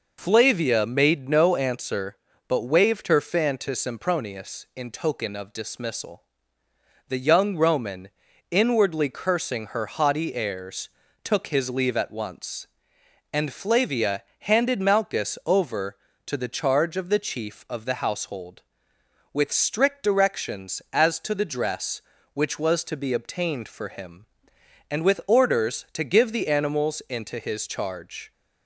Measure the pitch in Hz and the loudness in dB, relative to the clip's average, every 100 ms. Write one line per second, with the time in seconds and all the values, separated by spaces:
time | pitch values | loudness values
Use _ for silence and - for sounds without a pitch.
0 | _ - - 220 269 190 143 113 107 131 | _ -10 4 6 6 4 2 2 2 4
1 | 147 160 131 151 175 156 135 123 - 107 | 4 2 2 4 4 4 0 -4 -4 -4
2 | 98 _ _ _ _ 127 120 160 214 220 | -4 _ _ _ _ -2 4 4 4 2
3 | - 151 - 170 151 131 - 123 127 117 | 2 2 4 0 2 0 -4 -4 -6 -4
4 | - 170 107 98 - - - - 123 - | -2 -2 -4 -10 -12 -16 -14 -12 -12 -4
5 | 160 143 107 101 101 - 110 - 117 - | -4 -2 -6 -6 -10 -10 -10 -6 -8 -8
6 | 82 87 _ _ _ _ _ _ _ _ | -12 -16 _ _ _ _ _ _ _ _
7 | _ 131 131 170 208 175 160 151 107 92 | _ -2 4 6 4 2 4 4 -2 -8
8 | 92 _ _ _ _ 180 233 233 196 156 | -14 _ _ _ _ 0 2 4 4 2
9 | 143 - - 175 - 120 110 120 107 - | -2 0 -2 -2 -2 -6 -4 -6 -6 2
10 | 147 147 165 123 107 92 92 - - _ | 2 2 -4 -4 -4 -4 -8 -12 -12 _
11 | _ _ - 196 - 139 127 127 127 113 | _ _ -2 -2 0 -2 0 0 0 0
12 | 104 107 101 87 - - - _ _ _ | -2 -6 -8 -8 -12 -12 -14 _ _ _
13 | _ _ _ 147 151 - 196 233 226 131 | _ _ _ -4 -4 -6 0 0 2 0
14 | 104 101 _ _ - 220 240 233 190 208 | -2 -2 _ _ 2 2 2 2 4 2
15 | 208 110 101 - - 196 143 110 98 _ | 2 -4 -4 -6 2 2 2 -4 -6 _
16 | _ _ - 135 120 - 143 135 165 170 | _ _ -8 -6 -6 -2 2 2 2 -2
17 | 180 202 - 127 104 - - 120 113 127 | -2 -2 -2 -6 -8 -10 -10 -8 -4 -2
18 | 123 104 - 98 90 92 _ _ _ _ | -2 -4 -6 -8 -10 -16 _ _ _ _
19 | _ _ _ 143 143 - - 208 277 277 | _ _ _ -2 0 0 -2 2 0 2
20 | 208 196 196 - - 101 95 - - 139 | 0 4 2 0 -8 -8 -8 -12 -4 2
21 | 160 160 - 196 190 127 107 92 - - | 2 2 -6 -4 -2 -2 -2 -2 -8 -10
22 | _ _ _ 139 151 - 156 165 - 147 | _ _ _ -2 -2 0 0 0 -2 -6
23 | 135 120 - - 175 135 113 - 104 - | -2 -2 -4 -4 -2 -4 -8 -10 -10 -10
24 | 90 87 - _ _ _ _ _ _ 151 | -14 -16 -20 _ _ _ _ _ _ 0
25 | 170 196 - 240 247 123 110 - - - | 2 0 4 4 4 2 0 -4 -12 -8
26 | 139 196 220 220 165 147 147 147 151 - | 2 4 4 0 0 0 2 0 -2 -4
27 | - 120 107 120 - 107 - - 101 90 | -8 -8 -6 -8 -6 -6 -6 -4 -4 -6
28 | 87 - - _ _ _ | -12 -16 -16 _ _ _